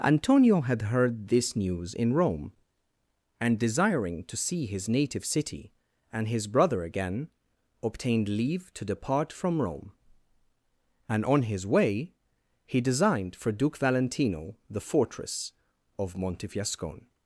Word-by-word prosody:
Antonio 210 - +7
had 125 -4 -1
heard 115 -1 +1
this 120 +3 +2
news 90 -3 -3
in 115 +1 +1
Rome, 90 - +1 0.9
and, 115 -1 +2
desiring 110 - +1
to 115 - -12
see 165 +5 -1
his 100 -1 -6
native 135 +5 0
city 150 -2 -3 0.4
and 110 0 -3
his 110 -2 -2
brother 105 -3 +4
again, 95 - -5 0.5
obtained 115 -1 0
leave 130 - -2
to - - -9
depart 135 +9 -2
from 175 -5 -1
Rome; 100 -6 -5 1.2
and 110 -1 0
on 135 +4 +4
his 100 -4 -4
way 110 - +2 0.5
he 130 - +1
designed 125 - +2
for 115 - -2
Duke 145 +8 0
Valentino 130 - 0
the - - -6
fortress - - -1 0.5
of 95 -3 -5
Montefiascone. 95 -2 -5
115 Hz, 130 wpm, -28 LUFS, 100-140 Hz, 1.2 s, Antonio